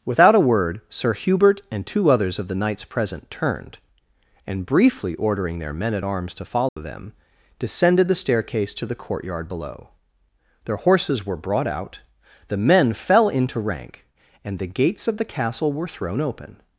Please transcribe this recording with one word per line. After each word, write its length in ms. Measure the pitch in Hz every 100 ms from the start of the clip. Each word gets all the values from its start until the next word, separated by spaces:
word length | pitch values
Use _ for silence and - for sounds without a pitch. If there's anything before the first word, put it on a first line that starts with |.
Without 300 | - 123 185
a 120 | 220
word, 360 | 139 110 87 98 _
Sir 240 | - 123
Hubert 480 | 107 - 185 196 196 _
and 160 | 107
two 240 | 92 208 175
others 300 | 123 92 87
of 80 | 95
the 80 |
knights 280 | 95 107 104
present 460 | - - 107 90 _
turned, 480 | - 151 73 50 - _ _ _ _ _ _ -
and 200 | 98 92
briefly 480 | 143 247 - 92 85
ordering 440 | 107 98 90 85
their 140 | 76
men 200 | 78 110
at 120 | 104
arms 320 | 98 95 90
to 100 | -
follow 360 | 90 120 131 -
them, 320 | 78 50 107 _ _ _ _ _
descended 500 | 113 - 175 180 180
the 80 |
staircase 600 | 185 - 117 - 113 101
to 100 | -
the 100 | 110
courtyard 540 | 120 - 101 92 85 85
below. 440 | 87 73 - - _ _ _ _ _ _ _
Their 120 | - 104
horses 480 | 175 185 - 127
were 120 | 98 85
brought 300 | 92 107 135
out, 340 | 76 101 - _ _ _ _ _
the 80 | 101
men 360 | 113 185 131
fell 360 | 107 - 202 214
into 320 | 131 127 120
rank, 440 | 107 76 62 - _ _ _ _
and 160 | 104 95
the 80 | 92
gates 400 | 95 147 214 -
of 100 | 208
the 80 |
castle 460 | 233 - 117 123 156
were 160 | 143 170
thrown 320 | - 87 104
open. 420 | 151 - 76 - _